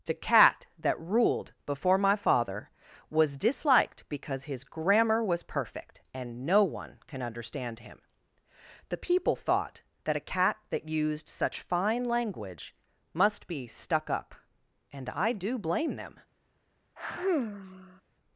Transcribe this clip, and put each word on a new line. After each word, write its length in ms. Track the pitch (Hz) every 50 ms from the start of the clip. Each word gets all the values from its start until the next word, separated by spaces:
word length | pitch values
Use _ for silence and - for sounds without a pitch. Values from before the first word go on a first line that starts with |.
| _
The 80 | - 160
cat 540 | - - - 233 226 185 135 - - - _ _ -
that 200 | 151 - 220 -
ruled 540 | 165 165 196 240 240 170 131 113 98 - - _ _
before 320 | - 143 - - 180 185
my 180 | 190 202 190 202
father 560 | 208 - 175 143 123 117 - 95 104 131 - _ _ - - - - - _
was 280 | 151 156 160 147 139
disliked 720 | 139 180 233 285 - - 302 262 208 - - - - - _
because 360 | 147 139 - - 135 135 -
his 180 | 151 139 123 -
grammar 600 | _ - 160 160 180 202 220 226 220 220 226 226
was 200 | 202 175 262 -
perfect 580 | - - 147 123 - - - - - _ - _ _ -
and 320 | 131 127 123 117 120 127
no 180 | 151 185 208 208
one 360 | 160 123 104 82 65 - - _
can 140 | - 147 135
understand 580 | 127 120 110 117 117 - - 143 127 120 113 113
him. 220 | 113 113 78 - _ _ _ _ _ _ _ _ _ _ _ - - - - - - _
The 80 | -
people 380 | - - - 349 370 - - 131
thought 480 | - - - 127 104 82 - _ - _ _ _ _ _
that 120 | - 151
a 60 | 147
cat 360 | _ - - 185 180 208 - _ _ _
that 200 | 160 151 - 156
used 380 | 156 156 151 156 151 156 -
such 340 | - - - 151 135 - -
fine 420 | - _ 180 175 190 208 226 247 247
language 720 | 240 233 240 240 220 170 117 104 95 90 - - - _ _ _ _ _ _ _ _ _
must 340 | 160 185 220 220 - -
be 200 | - 175 143 123
stuck 420 | 117 - - - - 170 156 - -
up, 240 | 135 90 - _ - - _ _ _ _ _ _ _ _ _ _
and 180 | - 139 131 123
I 240 | - 147 175 226 247
do 240 | 190 185 220 254
blame 380 | 247 180 156 170 220 320 302 165
them. 240 | 110 104 80 - - - _ _ _ _ _ _ _ _ _ _ _ _ _ _ - - - - - 349 381 359 285 233 214 202 202 196 185 185 185 185 185 185 185 _ _ _ _ _ _ _